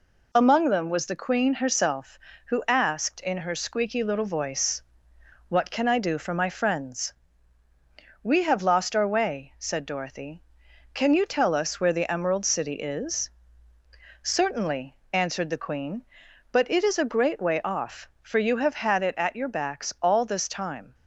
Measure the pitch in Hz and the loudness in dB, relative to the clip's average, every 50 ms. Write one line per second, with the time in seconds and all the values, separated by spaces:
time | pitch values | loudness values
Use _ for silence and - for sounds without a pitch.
0 | _ _ _ _ _ _ _ 240 240 247 277 320 339 277 208 175 165 170 175 175 | _ _ _ _ _ _ _ 6 8 8 8 6 6 4 2 2 2 0 0 0
1 | - - 190 - - - 247 247 254 269 269 - 254 262 - - 190 156 139 135 | 0 -2 -6 -6 -2 0 0 2 2 2 2 0 0 0 2 2 2 2 0 -2
2 | - - - - - - - - _ - 240 240 - - 247 262 220 160 156 156 | -8 -14 -20 -20 -20 -20 -20 -20 _ -4 -4 -2 0 2 2 2 2 2 0 -2
3 | - - _ - - 185 185 185 165 175 170 - - - - 233 233 220 - 247 | -6 -8 _ -6 -6 -4 -4 -4 -4 -4 -6 -6 -6 -6 -4 -4 -4 -2 -2 -2
4 | 226 208 208 208 220 202 175 156 143 135 135 131 - - - - - _ _ - | -2 0 0 -2 -2 -2 -2 -2 -2 -4 -4 -4 -4 -4 -4 -6 -10 _ _ -20
5 | _ - - - - - - - - _ 170 180 - - - - 233 240 240 247 | _ -20 -20 -20 -20 -20 -20 -20 -8 _ 0 0 0 0 -4 -2 0 2 2 2
6 | 202 175 160 151 - - 175 175 180 185 - - 233 214 185 147 135 131 123 - | 0 -2 -2 -2 -4 -4 -2 -2 -2 -4 -2 -2 0 0 0 -2 -4 -10 -10 -10
7 | - - - _ _ _ _ _ _ _ _ _ _ _ _ _ _ _ _ - | -10 -10 -10 _ _ _ _ _ _ _ _ _ _ _ _ _ _ _ _ -20
8 | - - - _ - 214 285 359 349 320 277 202 185 185 175 185 180 - - 214 | -20 -20 -20 _ -2 0 2 2 4 2 0 2 4 4 4 4 2 0 0 0
9 | 208 202 202 226 226 190 143 139 135 - _ _ - - 185 160 143 - 147 139 | 0 2 2 0 0 0 -2 -6 -12 -18 _ _ -8 -4 -4 -4 -4 -6 -8 -8
10 | 135 135 - 139 139 143 160 175 _ _ - _ - - - - - - - - | -8 -10 -10 -12 -12 -12 -14 -16 _ _ -20 _ -20 -20 -20 -20 -20 -16 -4 0
11 | 254 285 285 349 403 - - 302 262 190 160 147 160 - - - 185 175 165 170 | 2 4 4 4 2 0 2 2 2 4 2 2 0 -2 -2 2 2 2 2 2
12 | 170 - 170 170 175 180 185 202 202 - - 175 151 143 143 - - 147 143 160 | 0 -2 -2 -2 0 0 0 0 0 -2 -2 -2 -2 -4 -4 -6 -6 -6 -4 -4
13 | 247 330 - - - - - - - - - - - - - _ _ _ - - | -4 -4 -4 -6 -6 -8 -10 -20 -20 -20 -20 -20 -20 -20 -20 _ _ _ -20 -20
14 | - - - _ - - - - 370 392 - 247 196 160 143 131 127 139 _ _ | -20 -20 -20 _ -6 -2 2 2 2 2 2 -2 -2 0 -2 -4 -6 -12 _ _
15 | _ _ - 185 180 175 - - 175 151 160 151 - - 151 143 139 143 185 247 | _ _ 0 0 0 0 0 -2 -2 -2 -2 -6 -4 -6 -4 -4 -4 -6 -6 -8
16 | - _ - - - - - - _ _ - 247 247 - 302 359 370 415 381 - | -10 _ -20 -20 -20 -20 -20 -20 _ _ 2 2 2 4 2 2 2 2 2 2
17 | 311 233 - 226 240 294 330 - 185 175 160 160 - 190 196 160 120 - - - | -2 0 2 2 2 2 0 0 0 0 0 2 0 -2 -2 -4 -4 -6 -10 -16
18 | - - _ _ _ - - 220 208 226 247 233 269 302 285 - 214 220 202 190 | -18 -20 _ _ _ -2 0 0 2 2 0 2 2 0 0 0 0 2 2 2
19 | 190 185 - - 170 180 - 220 262 269 220 165 143 143 143 _ - - - _ | 2 0 -2 0 -2 -2 -2 -4 -6 -4 -4 -4 -4 -4 -6 _ -10 -10 -6 _
20 | - 175 196 226 240 226 208 185 - - - - 196 180 147 117 95 113 - _ | 2 4 4 4 2 0 -2 -4 -4 -6 -6 -6 -6 -6 -6 -8 -12 -18 -20 _
21 | _ | _